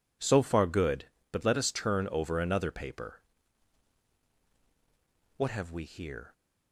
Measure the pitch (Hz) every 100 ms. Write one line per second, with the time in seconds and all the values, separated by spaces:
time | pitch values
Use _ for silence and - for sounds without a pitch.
0 | _ _ - 139 131 113 92 98 82 69
1 | - _ _ 95 110 110 - - 110 98
2 | 98 80 80 82 87 98 87 - 67 -
3 | 57 - _ _ _ _ _ _ _ _
4 | _ _ _ _ _ _ _ _ _ _
5 | _ _ _ - 139 107 85 85 76 -
6 | 82 60 - _ _ _ _